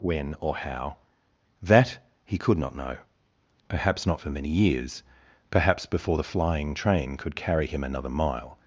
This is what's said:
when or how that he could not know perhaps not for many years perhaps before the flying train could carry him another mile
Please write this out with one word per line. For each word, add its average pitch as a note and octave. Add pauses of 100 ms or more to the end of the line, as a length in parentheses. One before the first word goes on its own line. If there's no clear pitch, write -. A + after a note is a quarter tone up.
when D2+
or D#2
how C2+ (640)
that A2 (260)
he F#2
could G#2+
not B1+
know B1+ (680)
perhaps -
not E2
for -
many C#2+
years D2+ (460)
perhaps F2
before E2+
the D#2
flying D#2+
train D2
could D2+
carry D#2+
him C#2
another C2+
mile C2